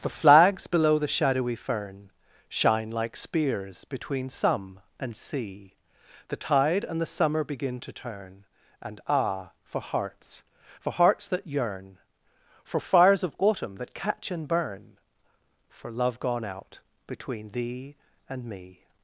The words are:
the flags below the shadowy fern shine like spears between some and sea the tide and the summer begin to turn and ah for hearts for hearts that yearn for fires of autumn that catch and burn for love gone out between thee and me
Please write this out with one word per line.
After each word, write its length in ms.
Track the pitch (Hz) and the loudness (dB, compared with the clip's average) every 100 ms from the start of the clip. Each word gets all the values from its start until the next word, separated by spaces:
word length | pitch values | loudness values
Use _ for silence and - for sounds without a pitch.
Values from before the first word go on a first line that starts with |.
the 80 | - | -6
flags 560 | - 151 151 185 190 | 4 10 10 10 4
below 320 | - 170 156 151 | -2 2 4 2
the 100 | 147 | 0
shadowy 480 | - 143 131 123 | 0 2 2 -2
fern 540 | 117 - 113 101 98 101 _ _ _ _ | -4 -4 -4 -4 -12 -20 _ _ _ _
shine 400 | - 120 110 110 | 2 4 4 0
like 260 | 113 117 | -2 -4
spears 720 | - - 160 147 107 98 92 | -4 -4 0 0 -2 -6 -12
between 440 | - 127 - 135 131 | -12 -10 -6 -4 -4
some 500 | - 190 123 95 95 _ - | 0 2 2 -4 -16 _ -12
and 160 | 123 | -10
sea 580 | 113 - 143 104 98 98 _ _ _ _ - - | -8 -6 -6 -6 -12 -18 _ _ _ _ -20 -10
the 80 | 143 | -8
tide 480 | - 139 147 185 | 2 4 4 2
and 160 | - 165 | -2 -4
the 40 | |
summer 380 | 160 - 156 156 | -2 2 2 2
begin 360 | 147 135 131 123 | -2 -4 -4 -4
to 100 | - | -10
turn 520 | - 123 101 95 98 101 _ _ _ | -10 -10 -10 -12 -16 -20 _ _ _
and 200 | 113 104 - | -12 -10 -2
ah 440 | 143 110 95 92 _ | 0 0 -2 -8 _
for 160 | _ 139 | _ -8
hearts 640 | - 131 98 _ - - _ _ - - | -4 -4 -4 _ -14 -14 _ _ -20 -8
for 140 | - | -8
hearts 340 | - 175 220 - | 4 4 4 -4
that 180 | 180 160 | -6 -4
yearn 520 | 139 117 95 95 95 _ _ _ _ _ _ | -2 -2 -4 -12 -20 _ _ _ _ _ _
for 180 | - 160 | -4 -4
fires 420 | - 180 185 196 | 4 6 8 6
of 120 | 170 - | 0 0
autumn 380 | 202 208 104 98 | 0 0 -6 -8
that 180 | 123 | -12
catch 360 | - 196 - - | -6 -6 -6 -6
and 160 | 170 147 | -8 -2
burn 500 | 170 139 101 104 101 _ _ _ _ _ _ _ | -2 -2 -8 -16 _ _ _ _ _ _ _ _
for 220 | - 123 | -14 -10
love 280 | 117 123 113 | -2 -2 0
gone 260 | 127 120 | -2 -2
out 360 | 110 95 - - _ _ - | -4 -8 -12 -20 _ _ -12
between 420 | 127 - 113 107 | -10 -8 -8 -6
thee 460 | 120 120 123 139 143 _ _ _ | -6 -4 -6 -12 -18 _ _ _
and 160 | 131 | -8
me 400 | 120 98 92 90 _ _ | -6 -10 -12 -20 _ _